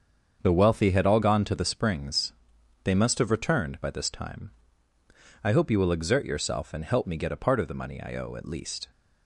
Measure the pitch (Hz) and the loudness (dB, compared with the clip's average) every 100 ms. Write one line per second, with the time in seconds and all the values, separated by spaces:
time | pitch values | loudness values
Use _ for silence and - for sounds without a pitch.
0 | _ _ _ _ 95 87 104 113 101 95 | _ _ _ _ 2 6 6 6 4 4
1 | 92 110 107 104 101 87 87 - 113 80 | 4 4 4 2 2 -2 -2 -2 -2 -2
2 | 69 - - _ _ _ _ _ - 95 | -4 -4 -6 _ _ _ _ _ 0 2
3 | 113 - 110 - - 160 73 67 73 - | 2 2 0 0 0 -2 -2 -6 -8 -6
4 | - - - - 95 _ _ _ _ _ | -8 -8 -12 -12 -16 _ _ _ _ _
5 | _ _ - - 104 123 156 104 90 82 | _ _ -20 -6 2 2 4 2 4 2
6 | 82 131 67 73 - 64 73 78 78 123 | 2 0 0 -4 -4 -6 -6 -10 -2 -2
7 | - 78 82 80 - 127 80 67 65 69 | -2 -4 -4 -2 0 0 -2 -8 -10 -10
8 | - 62 60 60 - 82 - - - _ | -10 -8 -8 -10 -8 -10 -8 -12 -14 _
9 | _ _ | _ _